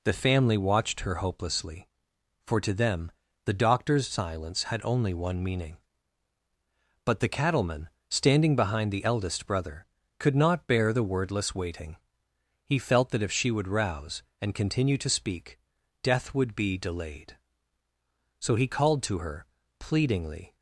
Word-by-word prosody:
The - - +2
family 130 -4 +4
watched 100 +3 +1
her 95 -2 -3
hopelessly, 90 +1 -4 0.6
for - - +2
to 105 - -2
them 95 -6 -1 0.3
the 110 - +1
doctor's 125 +5 +3
silence 80 -1 -3
had 115 -2 -4
only 115 -5 0
one 90 +1 -4
meaning; 90 -3 -6 1.3
but - - +1
the - - +2
cattleman, 80 -2 0 0.2
standing 145 +2 +5
behind 110 -2 +1
the 100 +1 -4
eldest 110 -6 -1
brother, - - -4 0.3
could 145 -2 +2
not 160 +2 +4
bear 110 -3 +4
the 125 - +1
wordless 95 0 -2
waiting. 85 -3 -7 0.7
He 140 - +1
felt 125 +1 +3
that 120 -5 -1
if 100 - -4
she 125 - +2
would 105 -4 -2
rouse 95 -10 -3 0.2
and 100 -1 -3
continue 125 +7 +1
to 135 - -3
speak, 100 -8 -2 0.5
death 125 0 +1
would 130 -6 0
be 100 -3 -1
delayed. 85 -5 -8 1.0
So - - +1
he 130 +1 +2
called 145 +1 +2
to 100 -4 -2
her 85 -3 -9 0.3
pleadingly. 110 - -1
105 Hz, 145 wpm, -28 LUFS, 90-125 Hz, 1.3 s, standing